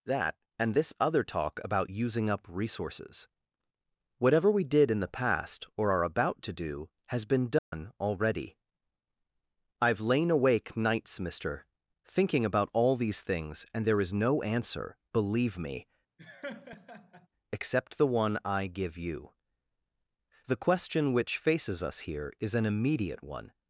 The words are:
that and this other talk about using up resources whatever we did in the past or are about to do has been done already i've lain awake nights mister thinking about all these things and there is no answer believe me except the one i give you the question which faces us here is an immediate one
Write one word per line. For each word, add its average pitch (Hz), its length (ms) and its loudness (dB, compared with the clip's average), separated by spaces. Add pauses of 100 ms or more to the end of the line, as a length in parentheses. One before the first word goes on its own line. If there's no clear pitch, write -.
that 110 320 -2 (200)
and 113 160 2
this 151 260 2
other 151 240 4
talk - 400 -2
about 95 280 0
using 110 400 0
up 101 180 -2
resources - 800 -6 (920)
whatever 156 320 6
we 202 140 2
did 139 260 6
in 107 80 2
the 95 160 -2
past 95 520 -2 (100)
or 107 140 2
are 90 120 4
about 113 400 0
to 98 100 -6
do 78 360 -6 (180)
has 120 180 -2
been 127 240 2
done 104 500 -4
already 101 580 -2 (1200)
i've 117 200 2
lain 135 300 2
awake 127 440 4
nights 110 440 0
mister 80 460 -4 (400)
thinking 170 400 2
about 101 280 2
all 123 240 4
these 110 260 0
things 78 500 -4
and 113 120 -2
there 107 160 4
is 92 120 0
no 117 300 2
answer - 540 -4 (160)
believe 107 460 0
me 69 280 -8 (1600)
except - 460 -2
the 147 100 4
one 110 360 2
i 98 240 -2
give 87 300 -6
you 78 340 -8 (1160)
the 127 80 0
question 160 580 0
which - 240 -2
faces 113 440 0
us 78 200 -4
here 73 380 -6
is 110 140 -2
an 113 120 2
immediate 107 580 -2
one 62 320 -12 (140)